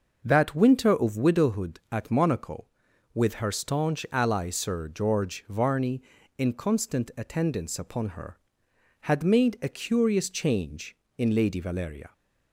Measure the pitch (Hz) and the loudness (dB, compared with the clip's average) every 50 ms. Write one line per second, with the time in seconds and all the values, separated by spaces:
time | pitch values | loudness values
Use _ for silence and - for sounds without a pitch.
0 | _ _ _ _ - 117 143 151 151 - - 151 208 254 262 254 - 220 190 - | _ _ _ _ 0 2 4 4 4 2 2 4 6 6 6 6 6 2 4 4
1 | 123 110 101 107 123 165 170 170 151 120 101 98 92 85 82 - _ _ 117 110 | 2 0 0 2 2 2 4 4 2 2 2 -2 -6 -6 -8 -14 _ _ -6 -6
2 | - - 113 135 170 170 127 - - - 76 - - _ _ _ _ _ _ _ | -2 0 2 2 4 2 2 -2 -4 -12 -12 -12 -12 _ _ _ _ _ _ _
3 | _ _ _ 113 117 107 - - 113 104 - - - - 139 147 156 160 156 - | _ _ _ 0 0 0 0 -2 -4 -4 -4 -4 -4 -4 -2 0 0 -2 -2 -4
4 | - - - 127 120 117 110 98 87 87 87 - - 107 92 85 80 80 80 - | -6 -6 -2 0 2 2 0 0 -2 -4 -6 -6 -4 -4 -4 -4 -6 -8 -6 -2
5 | 104 107 110 104 98 92 - - _ - 101 107 117 135 135 135 131 127 131 131 | 0 0 0 0 -2 -4 -8 -14 _ -8 -2 0 0 0 0 0 -2 -2 -4 -6
6 | _ _ _ _ _ _ _ - 135 123 120 - - 202 226 214 - - - 131 | _ _ _ _ _ _ _ 0 0 0 0 0 0 0 0 0 0 -2 -2 -4
7 | 113 - - - 113 _ - 160 165 165 127 101 82 - - - 95 _ - 123 | -4 -4 -8 -12 -12 _ -4 -2 -2 0 -2 -4 -6 -6 -8 -10 -10 _ -6 -4
8 | 113 101 85 85 80 - - _ _ _ _ _ _ _ _ _ _ _ _ _ | -4 -4 -6 -10 -12 -14 -16 _ _ _ _ _ _ _ _ _ _ _ _ _
9 | - - 151 143 160 180 214 240 254 247 208 - - 139 _ - - - 233 240 | 0 0 0 2 4 4 4 4 4 2 0 -2 -8 -8 _ -8 -4 -2 2 2
10 | 233 226 208 190 180 - - - - 160 120 98 82 71 73 76 - - _ _ | 2 4 2 0 -2 -2 -8 -2 0 2 2 0 -2 -4 -8 -12 -14 -14 _ _
11 | _ _ _ - 123 117 107 113 110 101 90 90 85 92 87 90 87 78 76 71 | _ _ _ -2 0 2 4 4 2 2 0 -4 -4 -4 -4 -4 -4 -6 -8 -14
12 | - - _ _ _ _ _ _ _ _ | -16 -18 _ _ _ _ _ _ _ _